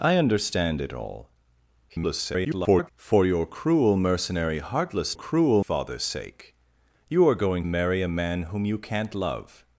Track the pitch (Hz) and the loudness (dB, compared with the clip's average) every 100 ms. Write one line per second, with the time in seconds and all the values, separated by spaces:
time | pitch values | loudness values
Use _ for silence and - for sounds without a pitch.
0 | 156 180 143 107 - 95 85 76 69 62 | 2 2 2 2 0 0 0 -2 -6 -8
1 | 52 52 - _ _ _ _ _ _ - | -10 -12 -18 _ _ _ _ _ _ -4
2 | 85 - - 92 92 92 90 92 85 _ | -4 -4 -4 -4 -2 -2 4 4 2 _
3 | - 107 92 87 80 - 156 165 113 98 | 2 4 4 2 -2 -4 0 4 4 4
4 | 92 90 - 87 82 78 76 135 180 98 | 2 0 -2 -2 -2 -4 -4 -6 -4 -4
5 | - - - 160 156 107 98 76 65 62 | -4 -8 -4 0 4 4 2 -4 -4 -8
6 | - 67 50 - - _ _ _ _ _ | -6 -8 -10 -18 -20 _ _ _ _ _
7 | _ 165 165 110 101 90 85 87 90 92 | _ 4 4 4 2 0 0 0 0 0
8 | 90 85 87 87 82 101 104 107 - 107 | -2 -2 -2 -4 -4 -4 -2 -4 -6 -6
9 | 107 101 90 58 50 - _ | -6 -4 -4 -6 -10 -20 _